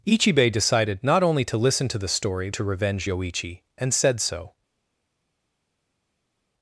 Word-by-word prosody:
Ichibei 205 - +4
decided 110 -2 +1
not 150 +8 +3
only 160 -8 +2
to 115 - -3
listen 135 +2 +2
to 115 - -5
the 95 - -7
story 95 +3 -2
to 105 +2 -5
revenge 100 -1 -3
Yoichi, 90 -1 -6 0.2
and 130 -1 -1
said 125 -3 +2
so. - - -4
110 Hz, 135 wpm, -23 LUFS, 95-130 Hz, 0.2 s, Ichibei